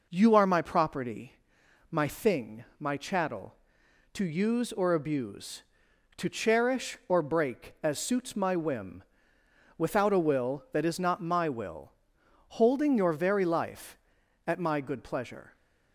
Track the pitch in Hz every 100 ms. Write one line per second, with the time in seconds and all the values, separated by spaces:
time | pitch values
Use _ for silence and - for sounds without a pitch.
0 | _ 170 226 214 196 170 - 180 156 147
1 | 123 110 120 _ _ _ _ _ _ 156
2 | 147 - 220 165 110 107 - _ 147 143
3 | - 190 156 110 104 _ _ _ _ _
4 | _ - 185 156 214 240 240 - 180 165
5 | 143 147 110 98 - - _ _ _ _
6 | _ - 180 - 220 226 240 254 - -
7 | - 180 143 165 143 113 - - 156 143
8 | - 247 - 208 190 180 156 123 95 90
9 | - _ _ _ _ _ _ - 160 208
10 | 202 196 156 135 123 143 - 156 160 165
11 | 180 175 165 175 165 117 95 78 73 _
12 | _ _ _ _ _ - 226 269 294 247
13 | 180 151 180 202 175 165 107 104 - -
14 | _ _ _ _ - 170 170 151 131 123
15 | - 147 117 - - _ _ _ _